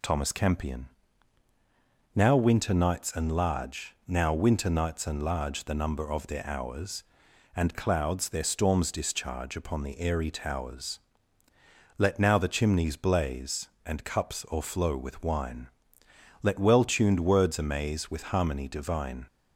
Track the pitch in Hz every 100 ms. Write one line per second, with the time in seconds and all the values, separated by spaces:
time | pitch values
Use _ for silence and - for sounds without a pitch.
0 | - 73 69 - 95 87 69 62 65 _
1 | _ _ _ _ _ _ _ _ _ _
2 | _ 101 107 139 117 113 - 90 87 87
3 | - - 80 80 87 69 64 - - _
4 | - 87 80 80 113 113 95 82 80 78
5 | - 73 76 87 73 69 - 76 78 76
6 | 76 76 - - - 71 62 65 95 -
7 | _ _ _ _ _ - 85 - - 85
8 | 76 92 - 82 - - 98 95 82 -
9 | 78 - 67 64 65 - - 78 71 -
10 | 87 85 80 - 80 67 64 64 - -
11 | _ _ _ _ _ _ _ _ _ -
12 | 101 - 101 104 90 - 110 92 82 -
13 | 92 90 69 64 65 - - _ - 76
14 | - 104 - - - 80 - 92 85 69
15 | 65 - 82 78 64 60 62 _ _ _
16 | _ - - _ 104 98 101 120 123 -
17 | 104 92 85 98 92 - 76 71 73 78
18 | - 82 - 95 85 71 65 76 71 80
19 | 67 64 60 _ _